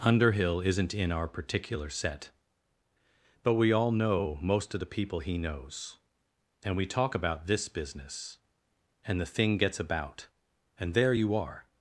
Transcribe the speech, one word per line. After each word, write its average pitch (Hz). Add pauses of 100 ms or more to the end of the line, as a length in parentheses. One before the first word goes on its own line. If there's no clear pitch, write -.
Underhill 107
isn't 95
in 92
our 82
particular 92
set, - (1120)
but 120
we 113
all 113
know 101
most 98
of 95
the -
people 98
he 87
knows, 73 (680)
and 95
we 95
talk 131
about 82
this 104
business, - (680)
and 92
the 85
thing 107
gets 95
about, 78 (500)
and 85
there 127
you 107
are! 82 (140)